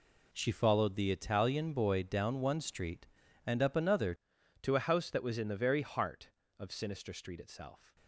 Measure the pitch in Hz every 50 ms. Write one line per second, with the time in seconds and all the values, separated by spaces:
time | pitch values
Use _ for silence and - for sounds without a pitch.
0 | _ _ _ _ _ _ _ - - - - - - 110 107 107 107 104 95 104
1 | 101 95 95 - - - 107 104 110 127 139 151 156 160 147 131 110 101 98 95
2 | 92 92 107 101 101 113 131 135 127 135 147 160 147 - - - 92 82 87 -
3 | - - _ _ _ _ _ _ _ - 120 120 135 139 - 160 160 180 208 175
4 | 113 92 85 - _ _ _ _ _ _ _ _ - - 135 135 - - 170 175
5 | 160 - - 135 - 123 110 117 110 104 101 98 120 127 139 151 139 - - 123
6 | 107 85 64 _ - - _ _ _ _ _ _ 104 92 - - 113 104 101 -
7 | - - 90 - - - 87 82 - - - - 82 65 - _ _ _ _ _
8 | _